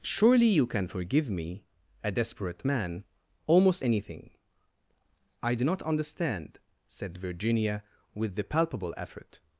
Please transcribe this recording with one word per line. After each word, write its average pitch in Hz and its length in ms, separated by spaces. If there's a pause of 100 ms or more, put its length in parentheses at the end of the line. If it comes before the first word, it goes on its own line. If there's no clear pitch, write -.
"Surely 240 460
you 175 180
can 101 220
forgive 110 420
me, 87 340 (400)
a 107 80
desperate 98 540
man, 104 400 (420)
almost 180 380
anything?" 107 500 (1080)
"I 120 120
do 120 100
not 175 180
understand," 151 800 (260)
said 92 320
Virginia, 104 680 (300)
with 107 220
the 104 80
palpable 131 540
effort. - 420 (200)